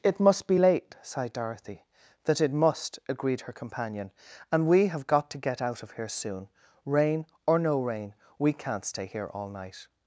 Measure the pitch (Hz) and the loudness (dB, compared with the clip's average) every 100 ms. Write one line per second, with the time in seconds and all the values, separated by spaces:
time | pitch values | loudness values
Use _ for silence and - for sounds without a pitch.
0 | 202 185 196 185 - 185 185 170 _ - | 2 6 6 6 2 6 6 4 _ -20
1 | - - 123 123 113 113 - 104 _ _ | -10 -8 -6 -6 -8 -8 -14 -16 _ _
2 | _ _ - 151 147 147 160 143 - - | _ _ -2 2 2 4 2 2 -10 -12
3 | - 131 135 127 - - 120 - 113 104 | -8 -4 -2 -4 -8 -14 -12 -8 -6 -6
4 | 98 _ - - - 160 160 180 202 160 | -10 _ -20 -20 -2 0 4 4 4 -2
5 | 131 147 - 139 131 123 123 120 107 - | 0 0 0 -6 -6 -4 -4 -6 -12 -10
6 | 110 - 107 95 98 _ _ _ - 143 | -8 -8 -8 -8 -10 _ _ _ -2 2
7 | 151 156 160 _ - 165 160 143 123 110 | 2 -2 -6 _ 0 2 2 0 -2 -6
8 | 104 - _ _ 147 143 143 104 - - | -10 -14 _ _ 0 0 -6 -6 -6 -10
9 | 95 110 101 101 101 101 92 - - _ | -8 -6 -8 -8 -10 -10 -12 -16 -20 _